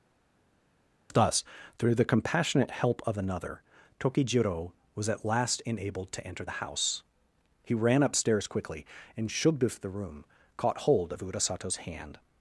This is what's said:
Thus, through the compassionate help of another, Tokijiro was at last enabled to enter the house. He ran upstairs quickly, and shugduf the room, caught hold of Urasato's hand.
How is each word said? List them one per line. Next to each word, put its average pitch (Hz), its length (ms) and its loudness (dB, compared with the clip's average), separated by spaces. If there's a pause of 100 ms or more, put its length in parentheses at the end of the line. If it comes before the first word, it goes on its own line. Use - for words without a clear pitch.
(1120)
Thus, 104 300 4 (340)
through 117 180 2
the 113 100 4
compassionate 131 680 2
help - 340 0
of 107 120 -2
another, 92 440 -4 (380)
Tokijiro 107 720 0 (240)
was 107 140 -2
at 104 160 -4
last 117 400 0
enabled 98 480 -4
to - 120 -10
enter 90 200 -10
the - 160 -8
house. - 440 -4 (640)
He 123 100 0
ran 120 280 6
upstairs 113 440 2
quickly, 82 380 -6 (300)
and 110 140 -4
shugduf 127 520 0
the 101 80 -6
room, 90 360 -10 (320)
caught - 220 0
hold 90 340 2
of - 80 -8
Urasato's 92 560 -4
hand. 78 420 -12 (220)